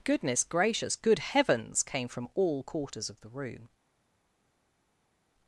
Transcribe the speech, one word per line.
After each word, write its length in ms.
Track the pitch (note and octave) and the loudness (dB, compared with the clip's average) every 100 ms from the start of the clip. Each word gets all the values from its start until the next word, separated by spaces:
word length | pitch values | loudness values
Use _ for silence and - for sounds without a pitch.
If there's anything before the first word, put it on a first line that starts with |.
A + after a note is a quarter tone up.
"Goodness 400 | - C#4+ D3 B2 | 2 0 2 0
gracious! 520 | - E3+ G#3+ G#3+ - | 0 2 2 0 -4
good 240 | - A3+ G#3+ | 0 4 4
heavens!" 640 | - C#4 C#4 A#2+ A2 G2 | 4 2 4 2 0 -4
came 240 | - C#3 B2 | -2 -4 -4
from 220 | - B2 | -6 -6
all 300 | - F#3 C#3 | 0 2 0
quarters 440 | - E3 C#3 - - | -4 -6 -6 -8 -10
of 140 | G#2 | -12
the 80 | G#2+ | -14
room. 400 | B2+ C3 A#2 A2+ _ _ _ _ _ _ _ _ _ _ _ _ _ _ _ _ _ | -10 -10 -10 -18 _ _ _ _ _ _ _ _ _ _ _ _ _ _ _ _ _